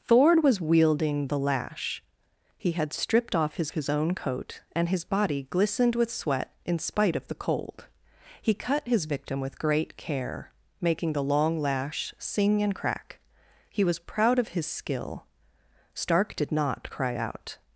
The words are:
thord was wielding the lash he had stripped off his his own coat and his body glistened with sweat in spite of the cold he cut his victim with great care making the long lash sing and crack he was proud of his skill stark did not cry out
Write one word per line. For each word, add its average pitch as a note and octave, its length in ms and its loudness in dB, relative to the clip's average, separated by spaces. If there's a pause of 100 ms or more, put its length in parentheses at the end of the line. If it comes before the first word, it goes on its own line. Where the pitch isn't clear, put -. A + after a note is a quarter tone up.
thord D4+ 380 6
was A#3 180 4
wielding D#3 640 4
the C#3+ 120 0
lash - 640 -4 (540)
he E3+ 160 -2
had D#3 180 -2
stripped - 440 0
off D#3 200 0
his D#3+ 180 -2
his - 180 -4
own D3+ 260 0
coat - 460 -6 (120)
and E3+ 160 0
his F3 160 -2
body D3 440 -2
glistened A3 460 2
with A#3 160 0
sweat - 420 -2 (120)
in F3 140 0
spite G3 380 0
of - 100 -6
the - 80 -6
cold - 520 -6 (540)
he G#3+ 140 2
cut C#4 320 -2
his G3+ 200 0
victim C#3 340 -4
with C3+ 180 -6
great D#3 380 0
care - 560 -6 (280)
making E3 320 0
the C#3+ 100 0
long D3+ 360 2
lash C#3 600 -4
sing G#3 440 2
and G#3 120 0
crack - 440 -6 (520)
he G3+ 140 0
was F3 140 2
proud A#3+ 400 0
of A3+ 100 -2
his E3+ 180 -4
skill - 580 -6 (680)
stark - 400 0
did - 180 -2
not D3 380 -2
cry B2 260 -2
out - 420 -6 (180)